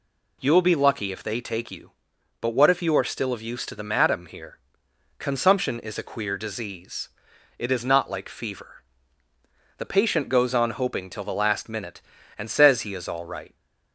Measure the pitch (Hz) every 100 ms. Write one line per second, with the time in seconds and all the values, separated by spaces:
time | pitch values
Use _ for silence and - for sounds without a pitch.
0 | _ _ _ _ 127 170 175 156 139 135
1 | 98 92 110 117 - 117 113 87 92 _
2 | _ _ _ _ 117 117 151 175 170 147
3 | 123 - 131 117 113 120 - 101 104 113
4 | 156 98 90 92 80 - _ _ _ _
5 | _ _ - 135 185 196 - 117 110 107
6 | - - 104 98 104 98 107 92 87 -
7 | - _ _ _ _ - 123 127 127 135
8 | - 95 - - 110 95 - - _ _
9 | _ _ _ _ _ _ _ _ - 190
10 | 220 165 120 127 123 123 117 110 127 107
11 | 92 107 98 98 104 104 - 110 90 -
12 | _ - - - 107 - 147 123 104 95
13 | 92 85 85 85 80 _ _ _ _